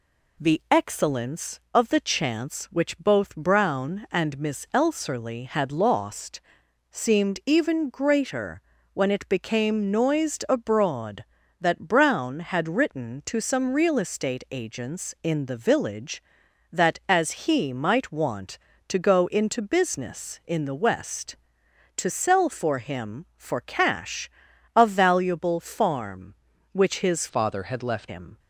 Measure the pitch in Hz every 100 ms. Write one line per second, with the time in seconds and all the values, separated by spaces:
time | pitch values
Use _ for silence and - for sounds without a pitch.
0 | _ _ _ _ 160 160 _ 214 - -
1 | 156 131 120 160 - - _ 233 233 302
2 | - - 139 110 135 - - 170 165 -
3 | 185 202 196 - 156 202 190 135 135 190
4 | - 175 156 139 151 131 - 240 320 -
5 | - 123 113 117 123 - 135 147 220 143
6 | 101 - - - _ _ _ _ _ -
7 | - 208 202 190 - 311 311 320 285 -
8 | 285 285 262 127 98 85 _ _ _ -
9 | 196 202 - 190 - 226 214 214 196 214
10 | 254 302 311 - - 254 226 220 196 127
11 | 110 101 - _ _ _ 175 170 160 233
12 | 302 196 127 143 170 175 160 180 302 -
13 | 117 131 - 226 - 262 262 269 339 277
14 | 180 - 139 127 - 135 110 - 123 175
15 | - - 165 156 131 120 131 277 147 104
16 | 135 - _ _ _ _ _ 165 165 -
17 | - 180 160 - - 311 143 127 160 240
18 | - 151 147 101 95 - _ _ _ 190
19 | 202 185 180 208 214 - 202 339 359 -
20 | 120 - - - - 165 139 139 226 -
21 | - - - - _ _ _ _ _ -
22 | 185 - - 381 339 - 160 135 113 135
23 | 107 113 - _ - 131 - - 359 95
24 | 80 - - _ _ _ _ 220 226 196
25 | 185 180 185 170 180 170 - - 202 139
26 | 104 95 92 - _ _ _ 190 190 -
27 | 190 170 - 120 110 101 92 123 120 110
28 | - 90 87 95